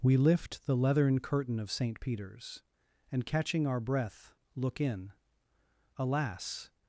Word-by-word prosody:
We 130 +1 +7
lift 160 +6 +3
the 140 - +2
leathern 135 +1 +5
curtain 135 -5 -1
of 105 -2 -6
Saint 115 -1 -2
Peter's, 115 -2 -7 0.5
and 125 -3 -1
catching 155 +2 +1
our 125 -2 0
breath, 130 -3 -3 0.2
look 130 +1 -3
in. 100 -9 -2 0.9
Alas! 130 - -2
130 Hz, 130 wpm, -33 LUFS, 115-140 Hz, 0.9 s, We